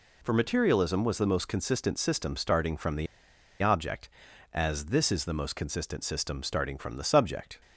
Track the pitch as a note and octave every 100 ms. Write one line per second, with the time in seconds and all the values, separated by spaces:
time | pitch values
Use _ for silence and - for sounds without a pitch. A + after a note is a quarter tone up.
0 | _ _ - A2+ A#2 B3 A3+ A2 E2+ F#2
1 | A#2 G2 G#2 F#2 - G2 - C3 G#2 -
2 | - D#3 C#2+ C#2+ - E2 D#2+ D#2 E2+ D2+
3 | D#2+ _ _ _ _ _ G#2 F#2+ - G#1
4 | - - - - - - D#2+ D2 D2 C3+
5 | D#3 F2+ - D#2 C#2+ - D#2 F2 - D2
6 | - D2+ - C#2 C2+ - C2+ C#2 - A#1+
7 | D2+ D3 G2 C#2 - - -